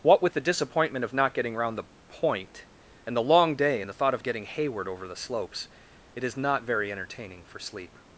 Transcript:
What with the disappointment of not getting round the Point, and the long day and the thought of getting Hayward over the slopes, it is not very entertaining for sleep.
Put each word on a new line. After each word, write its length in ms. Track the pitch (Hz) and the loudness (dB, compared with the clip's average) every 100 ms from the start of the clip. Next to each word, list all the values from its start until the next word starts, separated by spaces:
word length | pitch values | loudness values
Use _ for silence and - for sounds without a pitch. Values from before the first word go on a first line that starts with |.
What 200 | 147 190 | 8 8
with 120 | 180 | 6
the 80 | 151 | 2
disappointment 640 | 139 175 139 165 156 127 | 0 0 0 0 0 0
of 80 | 120 | -2
not 200 | 131 135 | 0 0
getting 220 | 131 120 | 0 -4
round 220 | 113 117 107 | -2 -2 -4
the 80 | 95 - - | -10 -18 -20
Point, 580 | - 160 107 95 - - - - - | -2 0 0 -6 -18 -20 -20 -20 -16
and 100 | - | -4
the 60 | 120 | -2
long 340 | 123 170 165 | 6 6 6
day 260 | 139 143 120 | 4 2 0
and 80 | 95 | -4
the 60 | |
thought 220 | - 135 | 0 0
of 80 | 127 | 0
getting 220 | 127 113 | -4 -6
Hayward 440 | 101 - 151 110 92 | -6 -4 -4 -4 -6
over 180 | 92 92 | -8 -10
the 80 | |
slopes, 540 | 87 - 117 90 - - - - - - | -12 -6 -6 -6 -10 -14 -18 -20 -20 -16
it 100 | 123 | -6
is 140 | 123 135 | -6 -4
not 240 | 139 135 | -2 -2
very 280 | 117 113 101 | -2 -2 -2
entertaining 540 | 101 92 - 104 90 | -8 -10 -12 -14 -16
for 140 | 90 - | -18 -16
sleep. 400 | - 104 87 - - | -12 -12 -14 -18 -20